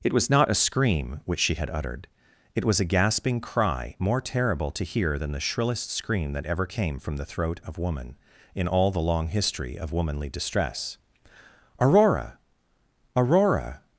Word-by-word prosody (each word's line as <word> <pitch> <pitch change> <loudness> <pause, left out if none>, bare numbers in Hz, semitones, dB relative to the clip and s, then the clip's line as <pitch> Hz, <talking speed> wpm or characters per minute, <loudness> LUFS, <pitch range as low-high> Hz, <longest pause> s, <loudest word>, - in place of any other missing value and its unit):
It - - +1
was - - +3
not 140 -1 +6
a 110 - +2
scream 80 - +2
which - - -3
she - - +4
had - - -5
uttered. 70 -5 -7 0.5
It - - -1
was 110 -3 +4
a 100 - +2
gasping 110 +7 +2
cry, 60 - -1
more 110 +8 +1
terrible 120 - -1
to - - -4
hear 75 - -1
than 75 0 -5
the 70 - -6
shrillest 115 +7 -1
scream 90 -11 -2
that 70 +1 -6
ever 85 +3 -1
came 90 - -3
from 75 +3 -6
the 70 0 -7
throat 85 +1 -4
of 80 - -12
woman 70 -7 -5 0.4
in 90 -2 -2
all 95 +2 +3
the 90 -3 -2
long 80 0 0
history 90 -9 -2
of 80 - -8
womanly 75 -4 -3
distress. - - -3 0.8
"Aurora! 200 +11 +5 0.8
Aurora!" 175 +11 +3
85 Hz, 170 wpm, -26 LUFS, 75-115 Hz, 0.8 s, not